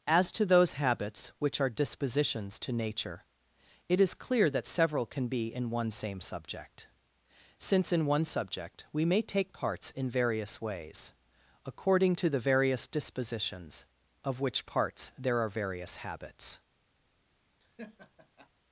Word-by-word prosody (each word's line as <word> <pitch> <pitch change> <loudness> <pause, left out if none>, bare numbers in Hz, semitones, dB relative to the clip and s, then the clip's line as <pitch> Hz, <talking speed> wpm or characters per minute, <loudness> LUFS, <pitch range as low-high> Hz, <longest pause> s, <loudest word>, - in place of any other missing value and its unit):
As 175 +3 +5
to 215 -2 +1
those 180 -1 +7
habits 120 -7 -1
which 145 -1 0
are 135 - +4
dispositions 130 -5 -1
to - - -4
nature, 110 -2 -3 0.6
it 180 +2 +4
is 190 -2 +5
clear 235 - +3
that 140 - -2
several 160 -7 +2
can 130 +2 -3
be 115 -2 -2
in 125 -1 -3
one 115 -1 -1
same 105 -2 -6
subject: - - -10 0.7
since 185 -2 +2
in 160 -3 +3
one 145 +2 +3
subject 95 - -5
we 155 +1 +1
may 185 +5 +4
take 195 -3 -1
parts - - -4
in 130 -1 -3
various 115 -3 0
ways, 95 -8 -7 0.5
according 185 -1 +3
to 170 -1 +2
the 140 -3 +1
various 130 0 +3
dispositions 115 - -4 0.4
of 135 -2 -3
which 135 -4 0
parts - - -2
there 125 -2 +1
are 110 -1 +1
various 95 -4 -5
habits. - - -10
130 Hz, 140 wpm, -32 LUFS, 110-160 Hz, 0.7 s, those